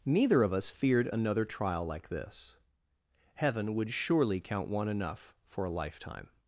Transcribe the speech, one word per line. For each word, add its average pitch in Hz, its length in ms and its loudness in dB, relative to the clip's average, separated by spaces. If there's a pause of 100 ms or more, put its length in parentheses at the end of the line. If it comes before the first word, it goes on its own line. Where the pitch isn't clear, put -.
Neither 185 360 4
of 101 100 4
us 95 200 -2
feared 123 400 2
another 110 320 0
trial 90 420 -2
like 78 220 -8
this. - 480 -10 (800)
Heaven 110 400 -2
would 110 160 -2
surely 120 480 2
count 98 300 -4
one 104 180 -2
enough 101 480 -4 (100)
for - 200 -6
a 90 60 -4
lifetime. 76 580 -8 (200)